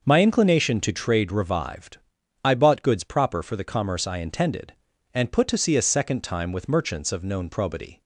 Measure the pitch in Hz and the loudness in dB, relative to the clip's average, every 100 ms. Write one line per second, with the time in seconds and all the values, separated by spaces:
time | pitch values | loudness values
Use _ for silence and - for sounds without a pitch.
0 | - 151 214 226 202 165 - 113 - 92 | 4 6 6 4 4 4 2 0 -2 -4
1 | - 113 95 104 90 90 69 85 - - | 0 2 2 -2 -2 -2 -4 -10 -18 -20
2 | _ _ _ _ 135 127 147 139 135 107 | _ _ _ _ 0 4 4 4 2 0
3 | - 147 131 85 - 104 95 117 101 104 | -2 -2 0 -2 -6 -8 -6 -4 -4 -4
4 | 95 90 82 - 175 - - _ _ _ | -4 -6 -6 -2 -2 -2 -12 _ _ _
5 | _ 127 123 - 254 220 - 143 - 147 | _ -4 0 0 0 0 0 0 2 -2
6 | - 131 - 87 87 90 - 160 - 82 | -2 -4 -4 -4 -4 -6 -2 -2 -2 -6
7 | 73 92 92 98 85 - 95 73 - - | -6 -6 -4 -4 -4 -4 -4 -4 -12 -16